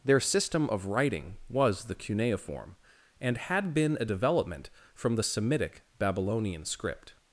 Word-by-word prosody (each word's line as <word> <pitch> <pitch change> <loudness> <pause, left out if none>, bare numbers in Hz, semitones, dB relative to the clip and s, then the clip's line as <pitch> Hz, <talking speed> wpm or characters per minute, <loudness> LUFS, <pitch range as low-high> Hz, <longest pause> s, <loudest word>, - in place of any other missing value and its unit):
Their 135 0 +7
system 170 -2 +3
of 100 -2 -2
writing 105 -3 0
was 125 -5 +2
the - - -7
cuneiform, 115 +3 -3 0.4
and 125 -1 0
had 185 +8 0
been 155 -1 +3
a 115 - 0
development 105 -4 0 0.2
from 115 -2 0
the 110 - +1
Semitic 110 +7 0 0.2
Babylonian 100 -3 -1
script. - - -5
115 Hz, 140 wpm, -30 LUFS, 105-145 Hz, 0.4 s, Their